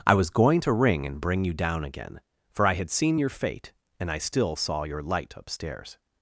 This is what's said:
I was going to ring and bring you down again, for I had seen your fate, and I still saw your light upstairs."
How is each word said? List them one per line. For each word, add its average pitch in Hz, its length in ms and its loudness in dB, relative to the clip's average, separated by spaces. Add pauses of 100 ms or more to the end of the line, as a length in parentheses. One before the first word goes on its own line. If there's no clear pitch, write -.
I 98 80 6
was 95 160 4
going 143 320 4
to 147 120 0
ring 107 340 2
and 69 140 -6
bring 92 240 0
you 87 100 -2
down 82 300 -2
again, - 360 -12 (320)
for 104 140 2
I 95 80 4
had 87 160 -6
seen 156 300 0
your 139 120 2
fate, - 420 -6 (280)
and 87 100 -4
I 78 80 -4
still 104 380 0
saw 76 280 -4
your 76 180 -6
light 82 340 -4
upstairs." - 600 -12 (240)